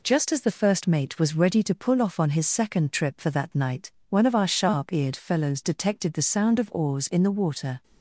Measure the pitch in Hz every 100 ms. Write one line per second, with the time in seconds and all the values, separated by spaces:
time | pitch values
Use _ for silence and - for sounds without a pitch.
0 | - 277 - 311 226 - 208 190 - 160
1 | 135 - 156 156 180 220 202 180 - 254
2 | 214 - 156 156 156 - 220 185 147 -
3 | 143 - 165 139 135 139 131 131 - _
4 | _ 196 247 233 185 - 185 151 - 165
5 | 135 135 - 170 147 139 - 160 196 208
6 | 170 160 - 208 220 233 214 - 147 139
7 | 139 175 196 202 185 139 139 127 _ _